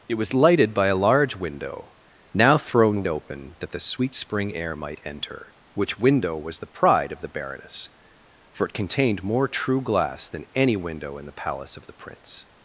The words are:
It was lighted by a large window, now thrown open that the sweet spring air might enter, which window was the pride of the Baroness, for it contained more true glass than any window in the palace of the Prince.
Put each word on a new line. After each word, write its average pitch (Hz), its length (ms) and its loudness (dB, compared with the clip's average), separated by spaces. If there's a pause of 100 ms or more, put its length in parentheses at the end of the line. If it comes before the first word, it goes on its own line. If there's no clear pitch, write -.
It 117 80 -2
was 107 180 -2
lighted 135 400 6
by 101 140 4
a 98 80 4
large 120 400 4
window, 73 600 -8 (380)
now 123 240 6
thrown 107 500 4
open 73 520 -6
that 87 120 -8
the 87 80 -8
sweet - 360 -4
spring 101 400 -4
air 82 200 -6
might 73 300 -10
enter, - 500 -12 (180)
which - 260 -4
window 104 380 4
was 78 220 -8
the - 80 -10
pride 82 440 2
of 73 100 -12
the 78 80 -8
Baroness, - 600 -10 (600)
for - 160 -2
it - 60 -16
contained 104 500 0
more 117 240 0
true 131 340 0
glass 90 480 -2
than 80 240 -12
any 131 220 2
window 78 420 -6
in 71 80 -12
the 71 60 -14
palace 69 460 -8
of 69 100 -18
the - 60 -20
Prince. - 520 -16 (200)